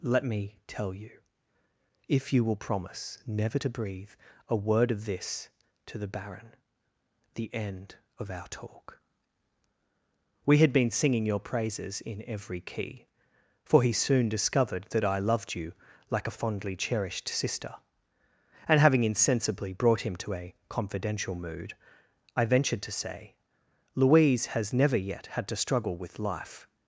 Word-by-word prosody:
Let 125 -1 +2
me 105 -4 -4
tell 95 -3 -6
you, 105 +3 -15 0.9
if 135 0 0
you 125 -2 +6
will 110 -1 0
promise 100 -2 -6
never 110 +4 -1
to 135 -1 0
breathe 100 -4 -7 0.4
a 115 - +1
word 110 +3 +3
of 105 -1 -6
this 95 -3 -5 0.4
to - - -11
the 105 - -6
Baron, 105 +3 -11 0.8
the 115 -1 -5
end 100 -4 -7 0.2
of - - -8
our - - -8
talk. - - -14 1.4
We 145 +1 +7
had 155 -4 +7
been 125 -4 +5
singing 120 0 +2
your 105 -2 0
praises 110 -3 -4
in 110 -1 -9
every 100 -6 -7
key, - - -9 0.6
for 155 -4 +7
he 120 -2 +2
soon 125 +1 +4
discovered 110 -2 +1
that 110 -2 +1
I 95 -1 +1
loved 110 +2 0
you 85 -1 -7 0.4
like - - -1
a - - -5
fondly 100 -4 -4
cherished 100 0 -2
sister, - - -2 0.9
and 155 -2 +7
having 130 -6 +7
insensibly 105 -2 +2
brought 115 +3 +4
him 105 -5 -4
to 100 +3 -6
a 90 0 -9
confidential 105 -3 -3
mood, 85 -2 -9 0.6
I 120 - +4
ventured 125 -3 +3
to - - -7
say: - - -6 0.6
"Louise 135 -1 +6
has 110 0 -3
never 135 0 +4
yet 95 0 -6
had - - -5
to - - -3
struggle 90 - 0
with 90 0 -11
life. 100 -6 -6
110 Hz, 150 wpm, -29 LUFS, 100-120 Hz, 1.4 s, We